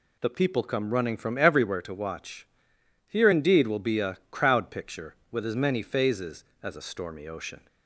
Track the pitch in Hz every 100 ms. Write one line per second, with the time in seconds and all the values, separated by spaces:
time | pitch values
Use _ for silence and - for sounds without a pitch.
0 | _ _ 120 - 185 135 - 110 104 123
1 | 120 113 113 127 160 147 107 92 - 95
2 | 101 87 - - - _ _ _ _ _
3 | _ 208 226 170 143 185 117 107 98 110
4 | 98 92 _ - 139 123 92 - - -
5 | 80 _ _ 120 110 113 143 123 98 135
6 | 131 104 87 76 _ _ 101 76 - -
7 | 87 78 78 80 - - _ _